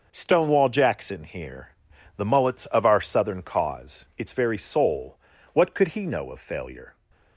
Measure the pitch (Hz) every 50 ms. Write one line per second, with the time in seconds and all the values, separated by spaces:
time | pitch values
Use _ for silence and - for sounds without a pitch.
0 | _ _ _ - - - 185 170 160 151 147 143 139 131 117 143 135 120 104 -
1 | - - 98 82 78 - - 92 80 69 65 65 65 _ _ _ _ _ - _
2 | - - _ - 101 104 135 139 127 131 127 - - - - 117 101 113 107 101
3 | - - - 117 101 110 95 92 - - - 90 80 76 67 62 62 65 - -
4 | - _ _ - 110 - - - 123 117 110 98 - - - 156 139 95 76 67
5 | 64 67 - _ _ _ _ _ _ _ _ 156 180 170 _ - 196 165 - 214
6 | 202 175 110 78 69 64 65 - - - - 69 64 64 64 62 62 - _ _
7 | _ _ _ _ _ _ _